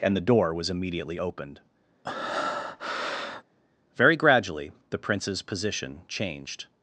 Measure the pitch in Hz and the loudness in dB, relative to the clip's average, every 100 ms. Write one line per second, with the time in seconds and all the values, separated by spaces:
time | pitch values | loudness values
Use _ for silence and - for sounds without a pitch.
0 | 98 98 87 117 85 85 85 90 92 85 | 2 2 6 6 4 0 -2 -2 -2 -4
1 | 76 87 90 85 71 71 _ _ _ _ | -4 -4 -4 -6 -12 -14 _ _ _ _
2 | - - - - - - - - - - | -10 -6 -4 -4 -4 -4 -8 -10 -8 -6
3 | - - - - _ _ _ _ _ - | -6 -6 -8 -12 _ _ _ _ _ 4
4 | 131 165 156 127 95 76 73 - _ 101 | 6 8 8 6 4 -8 -8 -14 _ -6
5 | - 98 - 92 - 98 104 - 65 71 | 0 0 0 -4 -4 -4 -2 -4 -8 -12
6 | - - 98 71 67 - - _ | -12 -6 -6 -6 -12 -14 -16 _